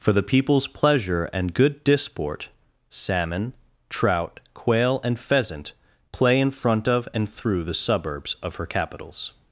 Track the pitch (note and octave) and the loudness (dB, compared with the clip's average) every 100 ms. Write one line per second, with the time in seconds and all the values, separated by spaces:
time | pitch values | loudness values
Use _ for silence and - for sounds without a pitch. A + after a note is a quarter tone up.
0 | - G2+ G2 C3 C3+ C#3 - - D3 D3 | 4 2 2 0 4 0 0 0 2 2
1 | F#2 F2 E2 F#2 F#2 F2 C#3+ C#3+ - C#3+ | 0 -2 -2 -2 -2 2 2 2 2 2
2 | - - D2+ - - _ _ _ _ - | 0 -6 -6 -6 -12 _ _ _ _ -4
3 | - F#2 E2 F2 A#2 - _ _ _ - | -2 -2 0 -4 -6 -10 _ _ _ -2
4 | G#2+ F2 E2+ - - - - A2+ B2 C3 | 2 2 -2 -10 -20 -6 0 2 2 0
5 | - A#2 - C#3 A2 D#2 D2 - _ _ | -2 -4 0 0 0 -8 -12 -16 _ _
6 | _ - B2 B2+ C3+ C3+ A#2+ A2 A2 B2 | _ 0 4 4 2 0 0 2 2 0
7 | A#2 A#2 G#2 - A#2 F#2 E2 E2 - G2+ | -2 -4 -4 -4 -2 0 -2 -2 0 0
8 | D#2 C#2+ - - F2+ - E2 G2 E2 - | -2 -8 -10 -8 -8 -8 -6 -4 -4 -8
9 | E2+ - - _ _ | -14 -10 -12 _ _